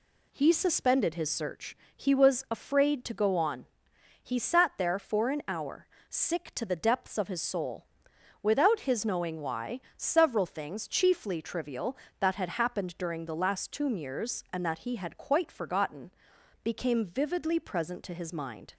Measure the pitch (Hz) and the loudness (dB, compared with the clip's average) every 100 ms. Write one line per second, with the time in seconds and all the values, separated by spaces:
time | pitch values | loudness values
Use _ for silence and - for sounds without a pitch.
0 | _ _ _ - 294 330 370 - 254 262 | _ _ _ 4 4 6 2 2 4 4
1 | 185 160 156 - 151 - - - - _ | 4 0 -4 -2 -4 -6 -14 -16 -20 _
2 | - 269 277 247 - 226 - 277 294 277 | 2 6 6 6 -6 -8 0 2 4 0
3 | - 202 202 185 156 127 - _ _ _ | -6 0 2 2 0 -2 -12 _ _ _
4 | _ _ - 247 - 339 349 - 175 190 | _ _ -4 -4 2 2 2 0 -2 -2
5 | - 208 240 285 - 170 147 - - _ | -2 0 0 -2 -4 -6 -6 -10 -18 _
6 | _ - - - - - 190 175 220 247 | _ -6 -2 -4 -4 -8 -4 0 2 0
7 | - - 196 180 - 175 139 107 _ _ | -2 -4 -4 -4 -4 -4 -4 -6 _ _
8 | _ _ - _ 208 220 349 466 - 233 | _ _ -20 _ 0 4 4 4 0 0
9 | 220 180 170 160 143 117 117 - - - | 0 0 -2 -4 -4 -4 -4 -8 -12 -10
10 | - 330 320 226 180 - 147 208 - - | 0 4 4 4 -2 -4 -8 -8 -6 2
11 | 370 359 208 165 - 180 147 127 185 - | 2 2 -2 -6 -4 -6 -6 -4 -4 -6
12 | - _ 190 190 180 - 240 - 185 - | -20 _ 0 0 -4 0 -2 0 -6 -4
13 | 175 165 165 160 185 196 - - 294 202 | -4 -4 -6 -2 -2 -2 -8 -4 -2 -2
14 | 135 139 240 - - 180 175 160 247 233 | -4 -6 -6 -8 -8 -4 -2 -4 -6 -6
15 | 175 - - 190 320 - 160 185 202 143 | -6 -10 0 0 0 -10 -4 0 -2 -4
16 | 147 _ _ _ _ _ 233 226 254 233 | -16 _ _ _ _ _ -4 -2 0 0
17 | 190 208 285 339 320 330 - 180 160 180 | 0 -2 -2 -2 -2 -2 -2 -4 -4 -6
18 | - 170 165 165 135 110 127 | -8 -8 -6 -6 -6 -8 -14